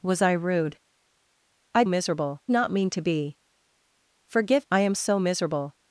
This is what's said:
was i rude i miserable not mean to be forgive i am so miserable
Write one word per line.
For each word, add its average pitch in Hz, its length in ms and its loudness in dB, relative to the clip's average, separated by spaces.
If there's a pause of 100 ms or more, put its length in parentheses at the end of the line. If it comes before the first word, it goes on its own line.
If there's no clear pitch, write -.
was 185 180 0
i 185 100 4
rude 170 460 0 (960)
i 240 100 6
miserable 160 640 -2
not 240 200 0
mean 190 200 0
to 185 100 -6
be 151 380 -4 (880)
forgive 240 440 0
i 190 100 4
am 202 140 2
so 202 240 0
miserable 156 560 -2 (160)